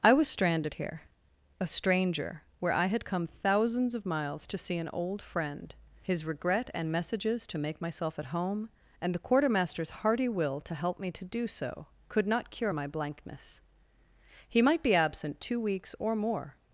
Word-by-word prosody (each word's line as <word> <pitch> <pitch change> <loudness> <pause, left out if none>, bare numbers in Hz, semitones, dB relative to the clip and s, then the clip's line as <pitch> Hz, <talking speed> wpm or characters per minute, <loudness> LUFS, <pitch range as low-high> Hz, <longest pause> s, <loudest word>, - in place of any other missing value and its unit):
I 220 - +12
was 300 +2 +6
stranded 165 - +2
here, 160 0 -6 0.6
a 185 - -1
stranger, 180 -3 +2 0.2
where 175 -1 +2
I 175 +2 +4
had 230 +4 0
come 180 -3 -1
thousands 230 +8 +2
of 235 -3 -4
miles 155 -5 -3
to 195 - -2
see 175 -1 -1
an 165 -1 -4
old 185 +4 -3
friend. 150 -4 -5 0.3
His 175 -4 -1
regret 180 - 0
and 165 -1 -2
messages 220 +7 0
to 160 - -4
make 150 +1 -4
myself 165 -1 -3
at 150 - -6
home, 195 +6 -2 0.3
and 175 +2 -1
the 175 - -2
quartermaster's 190 - +3
hearty 230 +4 +3
will 160 - 0
to 165 - -8
help 175 +3 -2
me 190 -2 -4
to 190 +3 -10
do 235 +6 -3
so 225 - -4 0.2
could 215 -2 +2
not 225 +3 +1
cure 220 -5 -1
my 145 -3 -3
blankness. 150 0 -7 0.9
He 235 - +5
might 305 +6 +6
be 230 -8 +5
absent 155 -3 +2
two 240 -1 -1
weeks 200 -4 -2
or 225 +1 +1
more. 210 - -2
180 Hz, 185 wpm, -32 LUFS, 160-220 Hz, 0.9 s, I